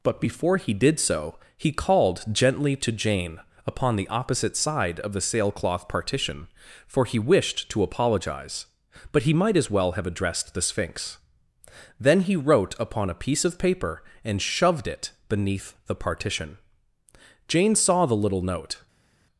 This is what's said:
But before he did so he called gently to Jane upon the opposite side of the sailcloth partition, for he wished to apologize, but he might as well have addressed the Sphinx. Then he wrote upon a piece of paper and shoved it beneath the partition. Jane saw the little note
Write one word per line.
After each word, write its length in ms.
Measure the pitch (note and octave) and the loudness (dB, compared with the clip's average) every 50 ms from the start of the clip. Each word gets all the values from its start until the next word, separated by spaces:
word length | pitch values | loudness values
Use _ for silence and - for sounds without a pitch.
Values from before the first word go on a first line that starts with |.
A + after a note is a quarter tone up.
| _ | _
But 180 | B2+ A2+ - | -2 -2 0
before 360 | - A#2 - - - E3+ F#3+ | -4 -4 -2 -2 0 0 0
he 160 | E3+ - - G#2+ | 2 0 -2 0
did 260 | F#2+ B2 D3 D#3+ - | 4 4 4 4 4
so 380 | - - F2 D#2 D2+ D#2+ - - - - _ | 0 0 0 -2 -4 -8 -12 -14 -20 -20 _
he 160 | _ - D#3+ | _ -2 -2
called 520 | C#3 - - - F#3+ F#3 A#2+ F#2 F2+ - - A2 | -2 0 2 4 4 6 6 4 2 -2 -6 -4
gently 440 | G#2 - B2 C3 B2+ - D3 C#3+ C#3 | 0 2 4 2 2 2 0 0 0
to 160 | C#3 - - | 0 -2 -4
Jane 480 | A2+ G2+ - A2 G#2 F#2 F2 E2+ D#2+ E2 - _ _ - _ | -4 -2 0 0 0 0 -2 -6 -10 -14 -20 _ _ -10 _
upon 280 | - - - C3 B2 A2+ | -10 -6 -2 -2 0 0
the 120 | G2+ F#2 | 0 -2
opposite 500 | - G#2+ A#2 C3 - C3 - - G#2+ - | -2 -4 -4 -2 -2 -2 -2 -2 -2 -2
side 420 | - - D3+ D#3 C#3 G2+ F2 E2+ - | -2 -2 -2 0 0 -2 -2 -4 -6
of 120 | - G#2 G2+ | -8 -6 -4
the 80 | F#2+ | -4
sailcloth 680 | - - - A#2 G2+ G#2 - - - F#2+ F2 F2+ - | -4 -2 0 0 0 0 -2 -2 -2 -2 -2 -2 -6
partition, 600 | - - F#2 - - - C3+ - - D2 C#2+ E2 - _ - - - - - - | -4 -4 -4 -4 -4 -4 -4 -4 -6 -6 -10 -14 -18 _ -20 -20 -20 -20 -20 -20
for 180 | - - C3+ B2 | -4 0 0 0
he 140 | - - A2+ | 2 0 -2
wished 500 | G#2+ C3 G3 E3 - - - - - _ | 2 4 4 4 4 0 -6 -6 -8 _
to 140 | - A2 F#2+ | 0 0 0
apologize, 840 | - - - A#2+ A#2+ A2 F#2 - F2+ C#2 C2+ C#2 D#2 - - - _ _ _ _ _ _ - - - | 0 0 0 2 2 2 0 0 -4 -8 -8 -10 -12 -12 -12 -14 _ _ _ _ _ _ -20 -20 0
but 120 | - D3+ A#2 | 0 2 2
he 100 | D3+ D#3 | 4 2
might 220 | D#3+ F#3+ A3+ G#3 | 4 2 4 2
as 140 | E3+ A#2 - | 2 2 2
well 220 | G2+ G2 F#2 F2+ | 0 2 2 2
have 160 | E2+ - E2+ | 0 -2 -6
addressed 480 | F#2 E2+ - F#2 F2 E2 - - - _ | -6 -4 -2 -4 -2 -2 -4 -8 -6 _
the 60 | F#2+ - | -4 -4
Sphinx. 560 | - - - F#2+ D#2+ - - - - - - _ _ _ _ _ _ _ _ - - - - - - _ _ | -2 -2 -4 -6 -4 -6 -10 -10 -10 -12 -16 _ _ _ _ _ _ _ _ -20 -20 -20 -20 -20 -20 _ _
Then 220 | G#2+ C3+ D#3+ G3 | 4 4 4 6
he 140 | F#3 F#3+ G3 | 4 2 0
wrote 400 | E3 C3 D3 D3+ A2+ F#2+ - - - | 0 4 4 6 4 4 0 -4 -6
upon 320 | A2+ - - A2+ G2+ F2+ | -6 -4 -2 -4 -4 -4
a 40 | E2+ | -4
piece 300 | - - B2+ - - - | -6 -2 -2 0 0 0
of 140 | F3 E3+ - | -2 -2 0
paper 440 | - F#3 F#3 F#3 - E2+ D#2 - - - - - - | 0 0 0 0 -4 -6 -6 -10 -16 -20 -20 -12 -6
and 180 | A2+ G2+ G2 | -4 -2 -2
shoved 460 | - - - - F3 F3+ F3 C#3+ G#2 | -2 -4 0 2 2 2 2 0 -4
it 240 | F2 C#2+ - - - _ _ _ _ | -8 -8 -8 -12 -14 _ _ _ _
beneath 460 | A2 G2+ G2+ G2 G2 F#2+ - - - _ _ | -2 0 0 -2 -2 -4 -6 -12 -20 _ _
the 80 | - G2 | -8 -6
partition. 640 | - - F#2 E2+ - - G2+ - - D#2+ D2 - - _ _ _ _ _ _ _ _ _ _ _ _ - - _ _ _ | -4 -2 -4 -4 -4 -4 -6 -4 -6 -8 -10 -14 -20 _ _ _ _ _ _ _ _ _ _ _ _ -20 -20 _ _ _
Jane 280 | - - E3 F#3+ A3 A3 | -2 0 2 4 4 4
saw 320 | - - - F3 F3+ F3+ | 4 4 4 4 4 4
the 100 | C3 A#2 | 2 2
little 240 | G#2 G#2 G2+ F#2+ F#2 | 2 2 0 0 0
note 400 | F2+ F#2 F2+ E2 D2+ - - - _ _ _ _ _ _ _ _ _ _ _ | -2 -2 -4 -4 -6 -10 -14 -14 _ _ _ _ _ _ _ _ _ _ _